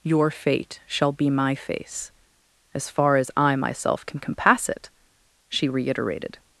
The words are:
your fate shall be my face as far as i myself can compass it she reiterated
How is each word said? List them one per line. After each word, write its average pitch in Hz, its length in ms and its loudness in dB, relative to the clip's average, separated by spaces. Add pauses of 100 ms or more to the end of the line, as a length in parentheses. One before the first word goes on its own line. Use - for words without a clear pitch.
your 156 280 2
fate - 560 -2
shall 143 240 0
be 143 180 0
my 135 260 2
face - 560 -8 (640)
as - 160 -6
far 143 260 4
as 131 220 2
i 143 180 4
myself - 500 -2
can - 140 -8
compass - 500 2
it - 200 -8 (580)
she - 220 -2
reiterated 127 680 -4 (200)